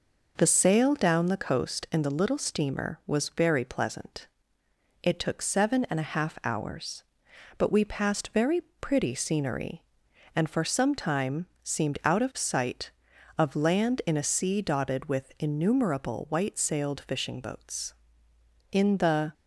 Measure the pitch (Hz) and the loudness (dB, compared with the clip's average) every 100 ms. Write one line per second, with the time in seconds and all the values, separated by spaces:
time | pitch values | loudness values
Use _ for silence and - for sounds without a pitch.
0 | _ _ _ - - - 185 214 269 285 | _ _ _ 0 2 4 4 4 4 4
1 | 180 170 175 190 - 131 - - - 165 | 4 4 2 0 0 -2 -2 -8 -4 -2
2 | 143 143 196 285 - - 143 135 - - | 0 0 0 -2 -4 -2 -2 -2 -6 -8
3 | - 147 - - 165 147 123 - 110 - | -2 -2 -2 0 2 2 0 -4 -4 -4
4 | - - - _ _ _ _ _ _ _ | -14 -16 -18 _ _ _ _ _ _ _
5 | 180 175 - - - 196 214 262 247 160 | -2 0 -4 -4 -2 0 2 2 0 -2
6 | 151 156 160 - 120 107 - - - - | -2 -2 -4 -4 -4 -4 -6 -10 -12 -14
7 | _ _ _ - - - - 208 208 - | _ _ _ -20 -20 -2 2 4 2 -2
8 | 202 208 - 214 247 349 - _ - 269 | -2 -2 -2 0 2 0 -4 _ 0 0
9 | 123 123 - 156 139 71 - - _ _ | 0 -4 -2 0 0 -4 -8 -10 _ _
10 | _ _ - - 160 170 160 - 269 285 | _ _ -6 -2 0 -2 -2 0 0 0
11 | - 139 131 147 180 _ - - 151 139 | -2 -2 -2 -4 -8 _ -8 -2 -2 0
12 | - 190 254 - - 147 123 - - _ | 0 2 0 -4 -2 -2 -2 -6 -14 _
13 | _ - - - 151 151 156 190 233 254 | _ -20 -10 0 0 2 2 2 2 0
14 | - 151 143 - 190 202 202 139 135 131 | 0 0 0 0 0 0 0 -2 0 -4
15 | 151 135 - - 151 147 180 262 214 135 | 0 -4 -4 -4 -2 2 2 4 2 0
16 | - 113 - 160 208 - - 151 143 139 | -4 -6 -2 -2 -2 -2 -2 0 -2 -4
17 | - 131 - 123 - - - - - _ | -6 -6 -4 -8 -10 -12 -12 -10 -10 _
18 | _ _ _ _ _ _ _ 196 202 196 | _ _ _ _ _ _ _ 2 2 4
19 | 170 151 156 - | 4 2 0 -8